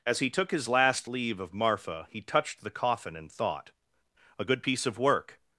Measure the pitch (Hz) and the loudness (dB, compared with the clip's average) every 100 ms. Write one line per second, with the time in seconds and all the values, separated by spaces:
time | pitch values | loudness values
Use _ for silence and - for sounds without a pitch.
0 | - 120 131 - 190 165 117 127 131 127 | 0 0 0 0 0 -2 2 6 6 4
1 | - 123 117 98 90 98 113 104 - 80 | -4 -4 -4 -4 -6 2 2 2 -2 -8
2 | 80 110 - 151 - - 107 - 123 117 | -8 -14 0 0 0 -10 -12 -2 -2 -2
3 | - 80 78 - 107 71 - _ _ _ | -6 -12 -14 -2 -2 -2 -10 _ _ _
4 | _ _ _ - 98 127 135 127 127 110 | _ _ _ -8 -2 0 0 -2 -2 0
5 | 135 107 - - _ | 2 2 -2 -20 _